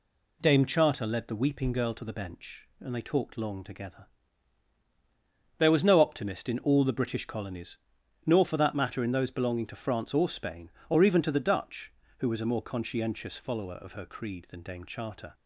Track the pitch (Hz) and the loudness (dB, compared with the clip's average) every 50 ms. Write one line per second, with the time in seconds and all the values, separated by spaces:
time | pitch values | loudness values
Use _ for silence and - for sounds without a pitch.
0 | _ _ _ _ _ _ _ _ - 160 143 135 135 - - 165 160 151 135 - | _ _ _ _ _ _ _ _ 4 6 6 6 4 4 4 4 4 4 2 0
1 | 120 107 113 117 113 - 120 104 127 147 143 - 131 127 120 123 120 117 110 - | -2 -2 -2 -4 -4 -4 -4 0 0 -2 0 -2 -2 -2 0 0 -2 -2 -4 -6
2 | 110 107 104 113 98 87 87 _ - - - - _ _ _ _ - 135 123 120 | -8 -10 -8 -8 -8 -10 -10 _ -16 -18 -18 -18 _ _ _ _ -10 -8 -6 -6
3 | 113 - - 139 117 - - 117 110 107 101 98 92 - 95 - 98 92 - - | -6 -2 -2 -2 -2 -2 -6 -6 -6 -6 -6 -8 -10 -12 -12 -10 -12 -12 -12 -18
4 | 95 _ _ _ _ _ _ _ _ _ _ _ _ _ _ _ _ _ _ _ | -20 _ _ _ _ _ _ _ _ _ _ _ _ _ _ _ _ _ _ _
5 | _ _ _ _ _ _ _ _ _ _ _ _ 160 160 160 147 151 202 196 165 | _ _ _ _ _ _ _ _ _ _ _ _ 4 6 6 6 6 6 8 8
6 | 151 - - - 120 101 92 - - - 117 131 - 147 143 143 139 131 120 - | 8 6 2 -8 -6 -6 -6 -6 -4 -4 -4 -2 2 4 4 4 4 4 2 0
7 | 123 - - 113 - - - 110 101 98 92 90 85 - - _ _ _ _ _ | -2 -2 -2 -6 -6 -6 -8 -8 -6 -6 -8 -10 -10 -12 -16 _ _ _ _ _
8 | _ _ _ _ _ 156 165 185 180 - 165 143 151 139 - 143 135 120 - 135 | _ _ _ _ _ 4 6 6 6 4 2 2 2 2 2 0 -2 -2 0 -2
9 | 120 120 127 135 131 123 - 135 123 123 120 117 113 107 - - - 139 123 113 | 0 0 0 0 -2 -2 -2 -2 -2 0 0 -2 -4 -6 -10 -6 -4 -2 -2 -2
10 | 110 - - 143 180 175 - - - 90 82 85 85 85 _ - - - 160 156 | -2 -2 0 0 0 0 -2 -6 -8 -8 -8 -10 -16 -18 _ -20 -8 0 4 4
11 | 185 202 175 175 - 160 135 143 123 190 196 123 - _ - - - - _ _ | 6 6 6 4 2 2 -2 0 2 2 0 0 -2 _ -14 -16 -16 -18 _ _
12 | _ _ _ _ - 120 113 107 113 117 123 113 - - - 120 110 - - 117 | _ _ _ _ -2 -2 -2 -2 -2 -2 -2 -2 -4 -4 -6 -6 -6 -4 -4 -2
13 | 113 113 110 - - 98 - - - - 123 110 101 90 90 - - 92 - 104 | -2 -2 -4 -6 -8 -10 -12 -10 -8 -6 -6 -6 -6 -8 -10 -12 -14 -12 -12 -12
14 | 90 - - - 117 107 95 90 - _ - 87 85 - 92 87 90 - - - | -12 -12 -10 -8 -8 -8 -8 -8 -12 _ -16 -12 -10 -10 -10 -10 -12 -12 -10 -8
15 | 113 110 101 - - 80 - _ _ | -8 -8 -10 -12 -16 -16 -18 _ _